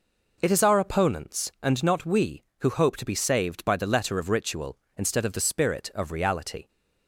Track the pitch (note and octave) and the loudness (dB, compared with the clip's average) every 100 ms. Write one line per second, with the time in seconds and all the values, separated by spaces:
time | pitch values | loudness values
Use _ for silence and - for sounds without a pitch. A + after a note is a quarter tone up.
0 | _ _ _ _ E3+ F#3+ G#3+ G#3 F#3+ - | _ _ _ _ 2 4 6 4 2 2
1 | F3 E2+ - - - _ C3+ C3 E3+ F3+ | 2 2 -6 -8 -8 _ 0 2 2 0
2 | D#3+ G#3 A2+ C#2+ _ _ C3+ - D#3 - | 0 0 0 -4 _ _ -2 2 0 0
3 | - G2 - B2+ F2+ E2+ - G2 G2 A#2+ | -6 -4 0 0 0 -2 -2 0 0 0
4 | - F#2+ E2+ A2 - D#2+ C#2 - _ - | 0 -4 0 -2 -2 -6 -8 -10 _ -6
5 | G2+ - A2 - - - C3+ D#2 - - | -2 -2 -2 -2 -2 0 -2 -2 -6 -6
6 | D#2+ E2 F#2+ F2 - - - _ _ _ | -6 -2 0 -2 -6 -12 -16 _ _ _